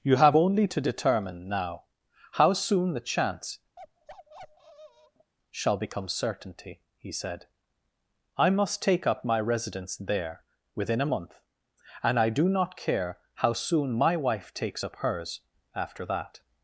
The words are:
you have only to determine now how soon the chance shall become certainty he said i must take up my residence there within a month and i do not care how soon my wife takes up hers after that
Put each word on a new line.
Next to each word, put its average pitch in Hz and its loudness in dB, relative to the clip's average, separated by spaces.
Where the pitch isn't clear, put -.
you 135 6
have 147 8
only 190 6
to - -2
determine 101 0
now 90 -4
how 165 6
soon 185 2
the 123 -2
chance - -4
shall - -2
become 98 -8
certainty - -8
he 95 -12
said 90 -8
i 156 4
must 196 0
take 185 2
up 113 0
my 113 2
residence 107 -2
there 92 -4
within 113 -2
a 143 0
month 113 -4
and 123 2
i 113 4
do 143 2
not 190 0
care 92 -2
how 120 0
soon 143 0
my 143 2
wife 127 -2
takes - -6
up - -8
hers 87 -4
after 92 -8
that 87 -6